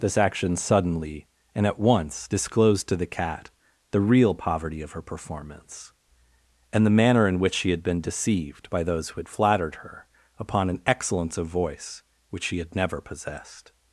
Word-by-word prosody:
This 105 -2 0
action 95 -3 +2
suddenly 85 -6 0 0.3
and 105 0 +1
at 100 - -2
once 105 -9 +1
disclosed 105 -3 +2
to - - 0
the 90 -1 -3
cat - - -6 0.4
the 100 - +2
real 120 +3 +6
poverty 80 -1 -5
of 75 - -12
her - - -10
performance; 75 -1 -13 0.8
and 110 0 +5
the 105 0 +5
manner 115 -1 +6
in 90 -1 0
which 95 +1 +1
she 95 - 0
had 85 -2 -1
been 85 -1 -1
deceived 80 -5 -3
by 85 -2 -2
those 85 -3 -3
who - - -10
had - - -12
flattered 105 -7 +1
her - - -18 0.3
upon 95 -3 -1
an 90 - -4
excellence 90 -10 0
of 85 -2 -3
voice 90 +1 -5 0.3
which - - -8
she 90 - -2
had 85 +1 -9
never 95 -2 -2
possessed. - - -13
90 Hz, 175 wpm, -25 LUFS, 80-105 Hz, 0.8 s, real